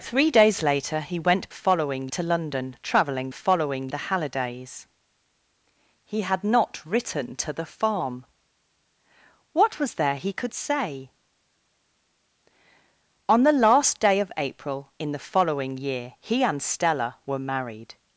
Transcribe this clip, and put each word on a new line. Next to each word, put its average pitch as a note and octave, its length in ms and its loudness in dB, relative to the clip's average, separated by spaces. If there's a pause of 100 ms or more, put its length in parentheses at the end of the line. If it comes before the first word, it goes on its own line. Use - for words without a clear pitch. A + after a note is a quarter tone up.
Three C#4+ 300 2
days G#3+ 320 6
later D3 380 0
he F3 180 -6
went F3+ 300 2
following C#3 600 0
to F3 120 -6
London, D3+ 600 -2
travelling C3+ 480 0
following C#3+ 600 0
the C#3+ 80 -6
Hallidays. B2+ 880 -4 (1160)
He G#3+ 180 -4
had F#3 220 -2
not G#3+ 420 0
written D3+ 500 -2
to - 160 -6
the D#3+ 140 -6
farm. C#3+ 580 -2 (1300)
What F4+ 280 4
was - 140 -2
there C#3+ 200 0
he D#3 180 -4
could - 220 -6
say? D#3+ 560 -4 (2250)
On A#3 140 6
the D4 100 6
last B3 460 4
day G3 220 4
of F#3+ 180 -4
April C#3 600 -6
in D3+ 100 -2
the C#3+ 80 -4
following C#3+ 580 0
year C3 440 -6
he B3+ 240 0
and D3 180 0
Stella C#3 640 0
were C3+ 140 -4
married.... B2+ 560 -8 (200)